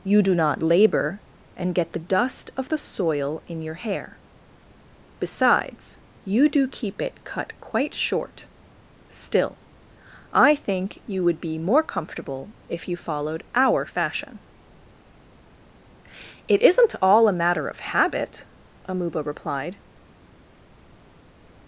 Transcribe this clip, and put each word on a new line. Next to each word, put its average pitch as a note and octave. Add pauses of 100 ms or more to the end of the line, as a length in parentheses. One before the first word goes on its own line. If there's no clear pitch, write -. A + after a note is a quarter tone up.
"You G#3
do F#3+
not D#3
labor E3+ (340)
and E3+
get E3+
the F3
dust G3
of C4
the D#4
soil D#3
in E3
your D#3+
hair. E3+ (1000)
Besides, - (240)
you A#3
do C#4
keep -
it -
cut -
quite -
short. - (600)
Still, - (720)
I C4+
think F#3+
you F#3+
would E3+
be D#3+
more E3+
comfortable D3+ (160)
if -
you F3
followed D#3 (120)
our G3+
fashion." - (2000)
"It G3+
isn't F4+
all G#3+
a F#3+
matter E3+
of -
habit," - (400)
Amuba F3
replied. D3 (1900)